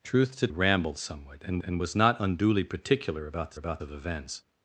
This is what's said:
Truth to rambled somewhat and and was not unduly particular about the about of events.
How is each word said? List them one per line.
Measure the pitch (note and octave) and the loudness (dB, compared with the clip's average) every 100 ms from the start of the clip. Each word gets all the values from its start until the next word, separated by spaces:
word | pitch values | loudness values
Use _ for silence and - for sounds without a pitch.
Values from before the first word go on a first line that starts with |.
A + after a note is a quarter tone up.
Truth | - B2+ C3 - | 2 4 4 2
to | B2 | -2
rambled | D#2 F#2+ F#2+ D#2+ C#2+ | 2 4 4 2 -6
somewhat | - D2+ C2+ C#2+ | -10 -12 -12 -14
and | - F2+ | -4 -4
and | F2+ F2 | -2 -2
was | F2 G#2 | 0 4
not | A2+ A#2+ | 4 4
unduly | G2 F2+ G#2 G2+ | 0 2 4 2
particular | F2+ F#2 - B2 - D#2 D2+ | 0 -6 0 2 2 -6 -6
about | E2 D#2 | -6 -6
the | - | -6
about | E2 D#2 | -8 -6
of | C#2+ | -8
events. | D2 D#2+ D#2+ C2 - _ _ | -8 -6 -6 -8 -14 _ _